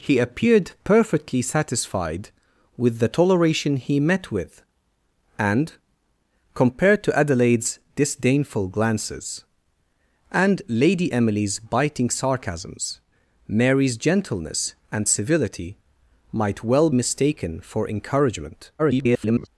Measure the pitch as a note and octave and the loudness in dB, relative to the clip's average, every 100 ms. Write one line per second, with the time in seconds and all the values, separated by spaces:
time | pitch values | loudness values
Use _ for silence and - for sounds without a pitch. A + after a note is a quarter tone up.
0 | - C3 A#2+ - A#3 A3 E3 - - G#3+ | 2 2 0 0 4 4 2 -10 2 2
1 | A3 D#3+ - B2+ A#2 D3+ D3+ A#2 - G2+ | 4 -2 -2 -4 -2 -2 -2 -4 -4 -4
2 | E2 E2+ G#2+ _ _ _ _ - B2 A#2 | -4 -6 -10 _ _ _ _ -2 0 2
3 | A#2 - F3+ F#3 E3 D#3+ D3+ C3+ - C#3+ | -2 2 2 4 2 0 -2 -4 0 0
4 | D3+ F#3 - G#2 D#2+ - _ _ _ _ | 2 0 -2 -6 -6 -14 _ _ _ _
5 | _ _ _ - G#2 A2 D#3+ - _ _ | _ _ _ -2 0 2 -2 -8 _ _
6 | _ _ _ _ _ - B2+ - F#3 G#3 | _ _ _ _ _ 0 0 4 2 2
7 | - C#3 D3+ B2 A#2+ A#2+ A#2 - _ - | 2 0 2 4 4 2 0 -8 _ -2
8 | C#3+ - B2 C#3 C#3+ A2+ F#2+ G2+ A2 G#2+ | -2 0 0 0 0 -4 -4 -2 0 -2
9 | - - - - _ _ _ _ _ _ | -4 -10 -12 -14 _ _ _ _ _ _
10 | _ _ _ E3+ G3 F#3 - A2+ D3+ F#3 | _ _ _ 0 2 0 -2 2 2 2
11 | F3 B2 A2+ G#2 G#2 G2 - A#2 D3 - | 0 2 2 2 -2 -4 -4 -2 -2 -2
12 | A#2+ - C3+ B2+ - F2 - - - - | -2 -2 -2 -2 -6 -10 -12 -10 -10 -10
13 | _ _ _ _ - G#2+ B2+ C3+ C3+ A#2 | _ _ _ _ -4 0 2 2 0 0
14 | D3+ G3 G3 G2 D#2 - - - _ A2 | 2 0 0 -6 -6 -6 -8 -10 _ -4
15 | G#2 - G#2+ E3 G#2+ - F2 - _ _ | -2 -2 0 0 0 -6 -12 -14 _ _
16 | _ _ _ A2+ G#2 G2+ A2+ C3+ D#3+ B2+ | _ _ _ -2 -2 -2 0 2 4 2
17 | - - C#3+ D3 E2+ E2 - A2 G#2 G#2 | 0 0 0 0 -6 -8 -8 -6 -4 -6
18 | - C#3 C#3+ F#2+ D2 - - - D3+ C3 | -2 0 0 -2 -12 -16 -20 -2 0 2
19 | B2+ B2 G#2+ A#2 - | 2 0 0 -2 -2